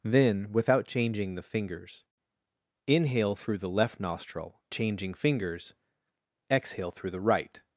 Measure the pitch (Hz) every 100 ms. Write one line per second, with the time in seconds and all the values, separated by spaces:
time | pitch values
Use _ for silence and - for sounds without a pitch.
0 | 110 127 127 101 104 107 113 127 - 127
1 | 117 107 95 90 - 110 101 87 90 -
2 | _ _ _ _ _ _ _ _ - 156
3 | 156 127 104 101 - 101 95 95 113 -
4 | 92 85 - 82 82 _ _ - 110 101
5 | 95 90 147 135 90 85 - _ _ _
6 | _ _ _ _ _ 135 - - 90 -
7 | 95 92 104 107 - - _